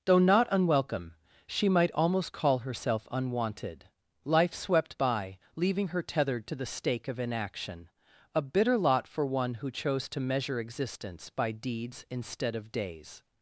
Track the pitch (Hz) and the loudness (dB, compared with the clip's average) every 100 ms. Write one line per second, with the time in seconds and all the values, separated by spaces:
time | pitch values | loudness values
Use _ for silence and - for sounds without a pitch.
0 | - 185 185 208 240 190 180 143 131 101 | 6 6 8 6 4 2 4 4 2 -6
1 | 85 - _ _ - - 202 180 175 - | -6 -16 _ _ -10 0 4 4 4 2
2 | 165 185 170 - 151 131 127 117 131 110 | 2 2 -2 0 2 2 -2 -4 -2 -2
3 | - 131 127 120 110 98 101 80 - _ | -2 -4 -2 -2 -2 -4 -10 -10 -18 _
4 | _ _ 139 156 175 - - 170 - - | _ _ 2 2 2 -2 2 2 2 -2
5 | 131 110 95 95 _ - 180 190 190 180 | 0 0 -4 -10 _ -2 -2 0 -2 -4
6 | - 160 135 120 107 131 127 - 147 120 | -2 0 0 0 -4 -6 -6 -4 -2 -2
7 | - 120 120 117 101 - - 85 85 _ | -4 -4 -4 -2 -4 -8 -10 -10 -16 _
8 | _ _ _ 160 139 185 220 247 165 131 | _ _ _ -4 0 2 2 4 4 4
9 | - - 143 131 123 117 139 - 151 135 | 0 -4 0 0 -2 -2 -6 -4 -2 -2
10 | - 139 131 135 131 123 113 117 127 - | -4 -4 -2 -2 -2 -4 -4 -6 -6 -6
11 | 101 85 - - 117 110 127 117 120 120 | -10 -10 -10 -4 -2 -2 -6 -4 -6 -10
12 | - 127 117 - 123 113 110 120 98 80 | -10 -8 -8 -4 -4 -4 -6 -6 -6 -8
13 | 76 - _ _ | -16 -20 _ _